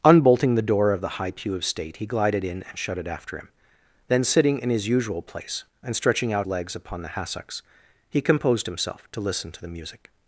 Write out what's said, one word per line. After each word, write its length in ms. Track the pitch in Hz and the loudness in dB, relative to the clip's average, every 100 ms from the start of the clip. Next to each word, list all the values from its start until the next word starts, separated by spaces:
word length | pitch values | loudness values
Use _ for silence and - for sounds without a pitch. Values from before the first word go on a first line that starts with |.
Unbolting 520 | 156 165 131 123 131 | 10 10 8 6 4
the 80 | 117 | 2
door 280 | 107 104 104 | 2 2 2
of 100 | 98 | 0
the 140 | 92 | -4
high 140 | - 92 | -4 -6
pew 240 | - 107 | -6 -6
of 100 | 92 | -4
state, 340 | - - 80 - | -4 -6 -8 -8
he 100 | 107 | -6
glided 360 | 120 104 101 | 0 2 0
in 200 | 95 92 | -4 -8
and 160 | - - | -10 -10
shut 180 | - 90 | -6 -6
it 100 | 82 | -6
after 300 | 80 - 76 | -10 -10 -12
him; 120 | - _ _ _ _ _ _ | -14 _ _ _ _ _ _
then 160 | 127 | 0
sitting 360 | 127 165 147 143 | 4 4 4 2
in 100 | 123 | 0
his 180 | 113 101 | -2 2
usual 340 | 123 113 85 | 0 0 -6
place, 440 | - - - - - _ | -8 -14 -12 -12 -14 _
and 100 | 123 | -8
stretching 380 | 113 135 113 120 | 0 0 2 0
out 160 | 104 | -2
legs 300 | 95 92 90 | -2 -4 -6
upon 260 | 90 - 87 | -12 -10 -10
the 140 | 82 | -8
hassocks, 480 | - 87 - - - _ _ _ _ _ | -8 -8 -10 -12 -16 _ _ _ _ _
he 120 | 143 | 0
composed 460 | 135 151 143 117 - | 2 2 2 0 -2
himself 420 | 87 - - _ | -6 -8 -10 _
to 80 | - | -6
listen 320 | 101 92 80 | -6 -6 -10
to 80 | - | -12
the 80 | 85 | -12
music. 420 | 85 80 - - _ | -12 -12 -16 -20 _